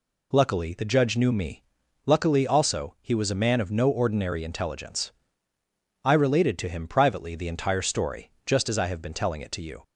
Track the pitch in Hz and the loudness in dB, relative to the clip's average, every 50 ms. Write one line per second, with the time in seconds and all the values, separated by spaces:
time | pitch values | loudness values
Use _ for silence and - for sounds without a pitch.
0 | _ _ _ _ _ _ - 139 131 - 104 87 82 80 87 - 110 104 120 131 | _ _ _ _ _ _ 4 4 4 4 0 -4 -4 -4 -6 -6 -4 2 2 2
1 | 127 113 104 117 123 123 120 104 87 69 55 - _ _ _ _ _ _ _ _ | 2 2 2 2 2 2 2 0 -2 -4 -6 -12 _ _ _ _ _ _ _ _
2 | _ 131 143 139 - 160 147 139 135 - 127 147 147 - - 78 73 - _ _ | _ 2 2 4 4 2 2 2 2 4 2 2 2 2 -2 -4 -6 -8 _ _
3 | _ - 120 110 107 95 101 95 110 120 123 123 104 90 104 107 127 139 135 117 | _ -2 0 0 0 -2 0 0 2 2 2 0 0 0 0 2 2 2 2 2
4 | 123 117 107 104 95 90 87 82 80 80 82 - 95 80 69 65 73 - - - | 0 0 0 0 -2 -2 -4 -4 -6 -8 -6 -4 -4 -4 -4 -8 -12 -10 -8 -8
5 | - - _ _ _ _ _ _ _ _ _ _ _ _ _ _ _ _ _ _ | -8 -8 _ _ _ _ _ _ _ _ _ _ _ _ _ _ _ _ _ _
6 | _ 131 147 156 143 135 139 160 185 135 95 - - 87 85 82 82 - - 135 | _ 4 4 4 4 4 4 2 2 2 0 -2 -6 -6 -6 -6 -8 0 4 4
7 | 139 139 98 80 - 85 82 80 87 85 85 - - 98 95 95 90 - - 117 | 4 4 2 -2 -8 -8 -8 -6 -6 -6 -6 -2 -2 0 0 0 -2 -2 -2 -2
8 | 90 71 64 53 - _ _ _ _ - 135 127 - - 110 107 92 90 90 82 | -2 -2 -4 -8 -14 _ _ _ _ 0 0 0 0 0 -2 -2 -2 -2 -4 -6
9 | 80 80 82 - 110 92 80 76 69 - - - 82 78 64 50 - _ _ | -8 -10 -6 -4 -4 -4 -4 -4 -8 -10 -10 -10 -10 -10 -12 -14 -16 _ _